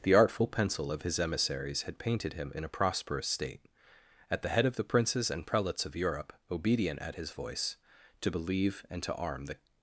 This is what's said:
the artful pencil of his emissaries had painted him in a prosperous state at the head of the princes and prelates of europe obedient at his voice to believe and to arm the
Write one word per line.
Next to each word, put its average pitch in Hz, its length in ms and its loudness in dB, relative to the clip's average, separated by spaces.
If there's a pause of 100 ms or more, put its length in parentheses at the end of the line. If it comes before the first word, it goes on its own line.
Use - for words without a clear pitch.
the 95 120 6
artful 110 320 8
pencil 92 440 0
of 76 100 -2
his 87 180 -2
emissaries 71 640 -2
had - 180 -8
painted 110 340 -2
him 71 220 -6
in 80 80 -4
a 78 60 -6
prosperous - 580 0
state - 380 -6 (640)
at 95 120 -2
the - 60 -2
head 113 160 4
of 127 120 0
the 107 80 0
princes 120 440 2
and 82 160 -4
prelates 95 400 0
of 71 100 -10
europe 80 360 -2 (180)
obedient 90 520 0
at 82 140 -8
his 80 160 -8
voice - 440 -6 (460)
to 95 100 2
believe 95 580 0
and 87 140 -6
to - 120 -4
arm 73 320 -6
the 71 100 -8 (260)